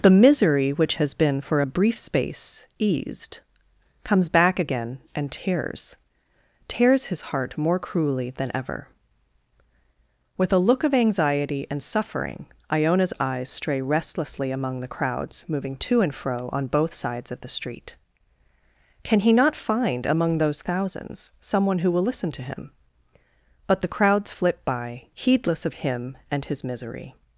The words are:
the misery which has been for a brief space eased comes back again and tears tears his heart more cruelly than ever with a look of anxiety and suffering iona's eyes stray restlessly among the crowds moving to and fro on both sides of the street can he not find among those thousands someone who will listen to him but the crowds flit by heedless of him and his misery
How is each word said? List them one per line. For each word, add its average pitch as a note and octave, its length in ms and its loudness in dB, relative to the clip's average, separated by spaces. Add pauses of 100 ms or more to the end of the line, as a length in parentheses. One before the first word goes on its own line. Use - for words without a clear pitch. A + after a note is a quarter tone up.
the G3 80 8
misery F#3 640 6
which D#3 220 0
has D3 180 0
been C#3+ 280 2
for D3 200 0
a C#3+ 60 2
brief F#3+ 340 0
space - 680 -6 (100)
eased - 640 -4 (640)
comes F#3 240 2
back F3 280 4
again C3 420 -4 (140)
and C#3+ 160 -4
tears - 680 -6 (720)
tears B3+ 380 4
his D#3+ 140 -4
heart - 360 -4
more E3 220 2
cruelly C#3 500 -2
than B2+ 240 -4
ever - 340 -6 (1500)
with F#3 160 2
a F#3 120 6
look B3+ 200 4
of C4+ 80 4
anxiety D3 760 2
and C#3+ 140 -6
suffering - 640 -4 (260)
iona's E3 480 2
eyes C3 300 -2
stray C#3 320 -4
restlessly C#3+ 680 -4
among C3 280 -4
the B2 140 -10
crowds C3+ 560 -6
moving C#3 280 -4
to A#3+ 220 2
and E3 160 2
fro B2 380 -4
on C3+ 140 -2
both D3+ 260 0
sides A#2+ 380 -6
of A#2+ 100 -10
the - 80 -12
street - 480 -10 (1040)
can G#3+ 160 2
he A3 140 4
not B3 220 4
find G#3 500 -2
among E3 320 2
those D3+ 240 0
thousands - 800 -6
someone G3 380 0
who F3+ 120 2
will F3 120 2
listen F#3+ 280 -2
to - 120 -8
him C#3 280 -10 (960)
but F#3+ 140 2
the F3 120 -4
crowds G3+ 380 2
flit - 320 0
by A#2+ 500 -6
heedless B3+ 520 0
of - 180 -4
him B2+ 340 -4 (140)
and C#3 140 -2
his C#3 180 -4
misery B2 540 -8 (220)